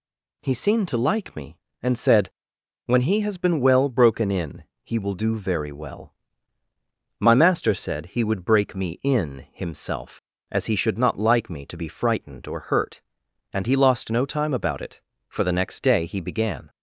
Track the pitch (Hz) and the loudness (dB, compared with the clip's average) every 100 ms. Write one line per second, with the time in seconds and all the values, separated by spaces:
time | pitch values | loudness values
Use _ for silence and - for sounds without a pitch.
0 | _ _ _ _ - 127 - 226 190 117 | _ _ _ _ -4 0 2 0 0 0
1 | 131 214 - - 69 - _ _ 127 120 | 0 -2 -4 -10 -12 -16 _ _ -2 0
2 | - 110 98 _ _ _ _ _ - 127 | 4 4 2 _ _ _ _ _ 0 2
3 | 131 208 208 185 180 165 127 131 139 120 | 2 0 -2 0 0 2 4 4 4 4
4 | 120 113 101 95 78 78 - _ _ 117 | 4 4 0 0 -2 -8 -18 _ _ -2
5 | 98 92 110 110 95 85 73 71 76 - | -2 -2 -2 -2 -2 -2 -2 -8 -10 -10
6 | - _ _ _ _ _ _ _ _ _ | -16 _ _ _ _ _ _ _ _ _
7 | _ _ 104 120 170 175 - 95 - 76 | _ _ 4 6 4 2 -2 -2 -2 -6
8 | 85 123 107 104 87 107 101 95 92 - | -4 -4 -2 -2 2 2 2 -2 -4 -2
9 | 139 127 78 67 - - 87 80 - 67 | 0 0 0 -8 -16 -8 -6 -6 -4 -6
10 | 62 - _ _ _ 101 - 107 113 101 | -8 -18 _ _ _ -4 0 0 0 0
11 | 123 - 107 120 - 76 69 82 80 - | -2 0 2 2 0 -10 -8 -8 -8 -2
12 | 117 113 - 65 - 80 - 135 - - | -2 -2 -6 -14 -8 -8 -2 -2 -2 -10
13 | _ _ _ _ _ 101 98 135 135 123 | _ _ _ _ _ -6 0 4 4 2
14 | - 117 139 151 151 127 85 71 - - | 0 -2 -2 -4 -2 -2 -2 -4 -10 -14
15 | _ _ _ - 90 90 92 - 131 101 | _ _ _ -2 0 2 0 0 2 2
16 | 85 98 87 82 110 73 78 _ | 0 -6 -4 -2 -2 -4 -12 _